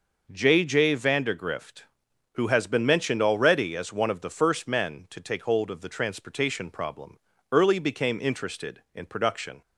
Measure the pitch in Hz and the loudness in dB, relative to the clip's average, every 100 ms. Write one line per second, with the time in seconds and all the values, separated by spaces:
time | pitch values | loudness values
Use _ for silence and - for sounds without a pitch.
0 | _ _ _ 95 131 160 165 139 156 143 | _ _ _ 2 6 6 4 4 4 2
1 | 135 143 120 87 90 69 - - - _ | 2 0 0 -4 -4 -6 -8 -20 -20 _
2 | _ _ _ - 113 120 101 123 120 170 | _ _ _ -4 2 2 2 0 2 2
3 | - 117 107 107 139 185 95 82 92 101 | 2 0 2 4 4 4 0 -6 -6 -2
4 | 110 92 87 - 160 156 - 123 90 73 | -2 -2 -8 0 0 0 -2 -2 -2 -8
5 | 92 - - 104 - 113 104 90 92 - | -16 -16 -8 -6 0 0 0 -8 -12 -6
6 | 117 95 - - 139 - 87 - 80 73 | -6 -6 -12 -4 -4 -4 -10 -6 -8 -8
7 | 69 - _ _ _ 139 190 196 147 127 | -18 -20 _ _ _ 4 4 2 0 0
8 | 127 113 135 127 95 - 73 - _ - | -2 0 -2 -4 -6 -8 -10 -12 _ -16
9 | 87 104 95 - - 67 _ | -10 0 0 0 -12 -14 _